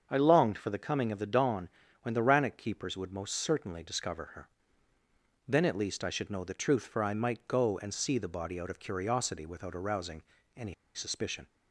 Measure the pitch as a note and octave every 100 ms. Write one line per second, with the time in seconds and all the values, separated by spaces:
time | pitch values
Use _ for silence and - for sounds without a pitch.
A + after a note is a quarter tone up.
0 | _ C3+ D3 E3 A#2 G2 A2+ G2+ - D3
1 | A#2 G2+ G#2 B2 C3+ G2+ F2 _ _ _
2 | B2 A#2 A#2 C#3+ B2+ - A#2 G2 F#2+ F#2+
3 | F#2 G2 G2 - - D#3 G2+ E2 D#2+ -
4 | F#2 E2 D#2 - - _ _ _ _ _
5 | _ _ _ _ - C3+ F3 F#2 G2+ -
6 | F2+ - F#2+ G2 F2+ F#2 - C3 - A2+
7 | G#2 G#2+ A#2+ A#2 - B2+ A#2+ F#2+ G#2 -
8 | - B2+ F#2 F2 E2+ F2 F2 F2+ - F#2+
9 | G2 B2 - - D#2 F2 F#2 F2 G2 G#2
10 | E2+ D#2+ _ _ _ - G#2+ E2 _ -
11 | - - G2+ - C#2 _ _